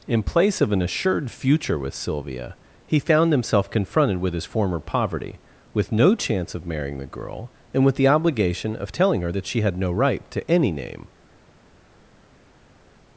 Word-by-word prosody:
In 115 -2 +1
place 190 - +2
of 105 - +2
an 100 - +2
assured 130 - -1
future 135 - +1
with 70 0 -6
Sylvia, 65 -4 -6 0.3
he 150 - +2
found 160 +2 +4
himself 110 -7 +2
confronted 110 - +1
with 90 0 -2
his 85 -1 -5
former 95 -6 -1
poverty, - - -4 0.3
with 105 - -1
no 150 - +6
chance 95 - -3
of 90 -1 -8
marrying 75 -4 -5
the 70 - -9
girl, 115 - -11 0.2
and 135 - +4
with 135 -1 +4
the 135 0 +5
obligation 110 - +1
of - - -8
telling 185 -1 +2
her 85 -1 -3
that 95 +1 -4
she 110 +3 -1
had 100 -4 0
no 90 -1 -2
right 130 +8 0
to - - -6
any 165 - +4
name. 70 -4 -10
110 Hz, 175 wpm, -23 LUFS, 90-140 Hz, 0.3 s, no